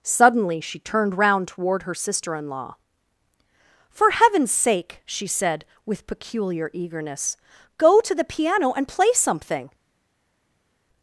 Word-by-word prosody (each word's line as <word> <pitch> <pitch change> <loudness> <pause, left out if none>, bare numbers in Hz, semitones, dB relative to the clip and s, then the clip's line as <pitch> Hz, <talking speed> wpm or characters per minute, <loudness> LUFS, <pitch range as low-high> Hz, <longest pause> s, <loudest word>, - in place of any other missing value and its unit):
Suddenly 235 -9 +4
she 165 +2 -9
turned 210 +2 -2
round 200 -3 +3
toward 185 +1 -4
her 175 0 -7
sister 175 -2 -4
in 150 -1 -9
law. 135 -1 -11 1.1
"For 435 0 +4
Heaven's 380 - +4
sake," 190 -8 0
she 205 - -6
said, 170 -4 -1 0.2
with 210 -3 -7
peculiar 185 -8 -6
eagerness, 160 -5 -6 0.4
"go 330 +7 +7
to 400 -4 -3
the 330 - 0
piano 320 -3 0
and 275 +1 -3
play 390 +6 +3
something." - - 0
200 Hz, 130 wpm, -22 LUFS, 170-275 Hz, 1.1 s, go